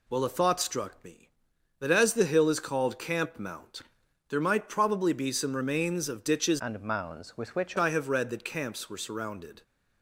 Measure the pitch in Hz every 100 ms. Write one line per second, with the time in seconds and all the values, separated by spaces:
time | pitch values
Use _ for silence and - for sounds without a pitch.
0 | _ 127 131 - 180 175 - 127 98 -
1 | 90 - _ _ _ _ _ _ 139 185
2 | 226 233 165 156 156 151 - 135 127 -
3 | - 165 165 - 98 82 - - - _
4 | _ _ _ 147 165 214 - - 214 202
5 | 185 139 135 123 143 131 131 151 170 175
6 | 147 113 147 156 - 151 120 107 104 107
7 | 87 80 87 - 113 180 180 190 165 156
8 | 135 131 123 120 - 165 127 104 - 101
9 | - 110 110 98 82 - _ _ _ _